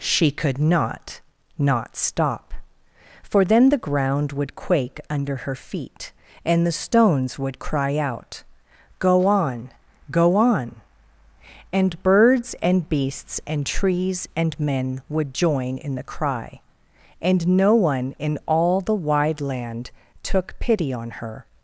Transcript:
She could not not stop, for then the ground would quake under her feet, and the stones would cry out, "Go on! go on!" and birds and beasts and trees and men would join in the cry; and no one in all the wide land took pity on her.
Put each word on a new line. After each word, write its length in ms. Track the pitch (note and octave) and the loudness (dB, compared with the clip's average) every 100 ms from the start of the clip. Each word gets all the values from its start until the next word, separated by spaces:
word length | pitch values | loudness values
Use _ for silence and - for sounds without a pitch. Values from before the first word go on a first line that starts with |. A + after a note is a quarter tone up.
She 280 | - - F3 | -2 2 0
could 260 | - C#3+ C3 | 2 -4 0
not 640 | D#3 E3+ A2+ - - - _ _ _ - | 2 2 0 -6 -14 -20 _ _ _ -2
not 360 | C#3+ B2 - | 0 0 -4
stop, 600 | - - - D3+ A#2 _ - - _ _ _ - - | -8 -6 0 -2 -2 _ -8 -8 _ _ _ -20 -20
for 240 | - G3+ | 0 2
then 240 | F#3 A3+ C4 | 4 6 6
the 140 | C4+ | 4
ground 480 | - C#3+ C3+ C#3+ D3 | 0 0 0 0 -2
would 240 | C#3+ C#3+ | -4 -6
quake 440 | - - E3 B2 - - | -8 0 0 0 -8 -6
under 260 | D3 C#3 C3+ | -4 -4 -6
her 100 | - | -6
feet, 580 | C3 - F3+ C3+ _ - _ _ - | -10 -8 -10 -10 _ -18 _ _ -8
and 240 | - E3+ E3+ | 0 2 2
the 60 | |
stones 680 | E3 - A3+ A3 C#3+ C3 - | -2 0 4 4 2 -2 -4
would 220 | C3+ C3 | -6 -6
cry 380 | - D3+ C#3 D3 | -4 -2 0 -2
out, 460 | C#3+ A#2 - - - - _ _ _ _ | -2 -6 -12 -18 -18 -20 _ _ _ _
"Go 280 | F#3 F3+ F#3 | 2 4 4
on! 460 | G3+ D3+ A#2+ A#2+ - _ _ - | 2 0 -4 -12 -20 _ _ -4
go 260 | D3+ E3+ F#3+ | 2 4 4
on!" 440 | B3 F#3 A#2+ - _ _ _ _ _ _ - - - | 2 2 -4 -12 _ _ _ _ _ _ -20 -20 -4
and 320 | F#3+ F#3+ E3+ | 0 0 2
birds 540 | F#3+ G3 A#3 B3+ A#3 - | 4 6 6 4 -2 -4
and 260 | F3 F#3 D#3 | 2 2 2
beasts 540 | D3 C3+ - - - - | -2 -2 -6 -12 -12 -6
and 200 | D3 C#3 | -4 0
trees 600 | - F#3+ F3+ F#3 F3+ - | 2 2 0 -2 -4 -6
and 240 | - E3 - | -2 -2 -2
men 440 | D3 C3+ C3 C3 - | -2 0 -2 -6 -4
would 240 | D3+ D3 | -4 -4
join 420 | - E3+ C#3 B2+ C3 | -2 0 0 -2 -6
in 200 | D3 C3 | -6 -6
the 140 | - | -8
cry; 520 | - D3 B2 A#2 - _ _ _ _ _ - | -4 -4 -4 -8 -16 _ _ _ _ _ -4
and 260 | F3+ F#3 E3 | 0 2 2
no 280 | F#3 G3 | 4 4
one 400 | A#3 F3 C3 B2+ - | 4 2 0 -4 -4
in 200 | D3+ D3+ - | -4 -4 -2
all 320 | D#3+ E3+ F#3+ | 0 2 0
the 160 | F#3 G#3+ | -2 -4
wide 460 | D3 D3 D3+ D3+ | 0 0 0 -2
land 480 | C#3 B2+ A#2+ A#2 A#2+ - _ - | -4 -4 -6 -8 -10 -16 _ -16
took 360 | - F#3+ F3+ - | 0 0 0 -4
pity 340 | - A3 D3 | 0 0 0
on 160 | B2 A#2 | -4 -8
her. 340 | - A#2 A2+ - _ | -10 -10 -10 -16 _